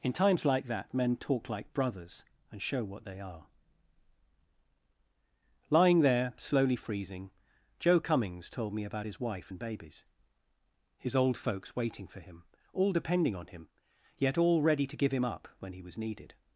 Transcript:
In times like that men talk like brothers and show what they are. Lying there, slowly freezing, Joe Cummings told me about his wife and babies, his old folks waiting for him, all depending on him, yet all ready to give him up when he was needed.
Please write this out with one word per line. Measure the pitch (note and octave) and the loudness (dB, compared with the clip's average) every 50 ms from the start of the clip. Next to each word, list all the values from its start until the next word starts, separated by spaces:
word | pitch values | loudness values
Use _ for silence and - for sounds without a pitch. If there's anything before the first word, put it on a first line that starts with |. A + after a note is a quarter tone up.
| - | -2
In | C#3 A#2+ | -2 0
times | - F3+ G3+ F#3+ D3+ - | 4 4 4 4 4 4
like | D3 C3 C3 C3 | 2 2 2 0
that | A#2+ A#2 A2+ A#2 _ - | -2 -4 -4 -4 _ -2
men | C3 B2+ B2 B2 | 0 0 0 0
talk | - - - C#3 A#2 - - | -2 0 -2 -2 -2 -2 -6
like | A2 G2+ - - _ | -8 -8 -8 -6 _
brothers | C#3 C3 B2+ G2+ F#2 F2 F2 - - - _ _ _ _ _ | -2 -2 -2 -2 -6 -12 -12 -16 -20 -20 _ _ _ _ _
and | - G2+ | -12 -8
show | - - C#3+ C3 A2+ | -6 -4 -4 -4 -4
what | G2 F#2+ - - | -4 -8 -12 -12
they | G#2 F#2+ F#2+ | -12 -10 -10
are. | G2 F#2+ F2 D#2+ - _ _ _ _ _ _ _ _ _ _ _ _ _ _ _ _ _ _ _ _ _ _ _ _ _ _ _ _ _ _ _ _ _ _ _ _ _ _ _ _ _ _ _ _ _ | -10 -10 -12 -14 -16 _ _ _ _ _ _ _ _ _ _ _ _ _ _ _ _ _ _ _ _ _ _ _ _ _ _ _ _ _ _ _ _ _ _ _ _ _ _ _ _ _ _ _ _ _
Lying | D3 E3 F#3 F3+ F3 E3+ | 4 6 8 8 8 8
there, | D3 C3+ B2 A#2+ B2+ B2 B2 | 8 6 6 4 2 -2 -4
slowly | - - - D3 C3+ C3+ C3 B2+ | -10 -4 0 2 4 4 4 2
freezing, | A#2 - - G#2+ G2+ G2 F2+ F#2+ F2+ F#2+ F#2 _ _ _ _ _ _ _ _ _ _ | -2 -2 -6 -4 -4 -4 -6 -8 -10 -10 -12 _ _ _ _ _ _ _ _ _ _
Joe | - F3 F3+ E3 | 4 4 4 4
Cummings | - - D#3+ C3+ A2 F#2+ F2+ F2+ F2 - | 4 2 2 2 2 0 -4 -8 -12 -10
told | - C3 A2+ G#2+ G2 | -6 -6 -4 -4 -2
me | G#2+ G#2 | -4 -4
about | G#2 - G#2+ G#2 | -4 -6 -6 -6
his | G#2+ G2 - | -6 -6 -6
wife | B2 A#2 G2+ F#2 - - | -4 -4 -4 -6 -8 -12
and | F#2+ - | -12 -10
babies, | A#2+ A2+ A2+ G2 E2 D#2 - - _ _ _ _ _ _ _ _ _ _ _ _ _ _ _ _ _ _ _ | -8 -8 -8 -10 -10 -16 -18 -20 _ _ _ _ _ _ _ _ _ _ _ _ _ _ _ _ _ _ _
his | _ - B2+ A#2+ | _ -6 0 2
old | C3+ C3 C3 B2 | 2 2 2 2
folks | - - B2 G2+ G2 - - - | 0 -2 -4 -4 -4 -8 -8 -6
waiting | - A#2 A#2 - - F#2+ | -4 -4 -4 -4 -8 -14
for | - - G2 | -12 -14 -16
him, | E2+ F2 E2+ E2+ - _ _ _ _ _ _ | -16 -14 -18 -18 -20 _ _ _ _ _ _
all | F#3+ F#3+ G3+ F3 | 0 0 2 0
depending | E3 - - F3 F3+ E3+ C3 G2 | -2 0 0 2 2 2 2 0
on | F2+ E2+ | -2 -8
him, | - - E2 E2 _ _ _ _ _ _ _ _ _ _ | -10 -14 -16 -16 _ _ _ _ _ _ _ _ _ _
yet | _ C3+ C3 C3+ | _ -2 0 2
all | E3+ E3+ F3 E3+ D#3+ | 2 4 4 4 4
ready | D3 D#3+ D3+ C3+ C#3 | 4 4 4 2 0
to | C3+ - | -4 0
give | - C#3+ C3 | 0 0 2
him | C3+ B2+ B2 | 2 0 0
up | A#2+ F#2 - - - _ _ | -2 -4 -8 -12 -20 _ _
when | - F#2+ F#2+ | -12 -12 -10
he | F#2 F2 | -10 -12
was | F2+ F2 | -10 -8
needed. | A2 A2 A2 G#2 - - - - _ _ _ _ | -6 -6 -6 -6 -8 -12 -20 -20 _ _ _ _